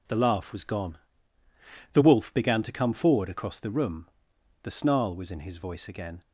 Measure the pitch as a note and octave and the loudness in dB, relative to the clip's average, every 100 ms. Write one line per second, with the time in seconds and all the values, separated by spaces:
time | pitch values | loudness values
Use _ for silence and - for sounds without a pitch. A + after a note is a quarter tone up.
0 | _ A2 B2 G2+ - G2 - G#2+ F#2+ D#2+ | _ 2 2 2 -2 -12 -4 -4 -4 -10
1 | _ _ _ _ _ _ - - - D3 | _ _ _ _ _ _ -20 -20 0 6
2 | D3 A#2+ - C3 A#2+ A2+ A2 - B2 A2+ | 8 6 4 0 2 0 -2 -2 -2 2
3 | E3+ B2+ F#2+ F2 G2+ - A2 B2 A#2+ D#2+ | 2 2 0 -6 -8 -6 -6 -2 -2 -4
4 | E2 _ _ _ _ _ - - D3 C#3 | -12 _ _ _ _ _ -12 -2 0 2
5 | G#2+ F2 F2 F2 E2 E2+ F#2 E2+ - F#2+ | 0 -4 -8 -10 -10 -10 -10 -8 -10 -10
6 | E2+ E2+ _ | -10 -12 _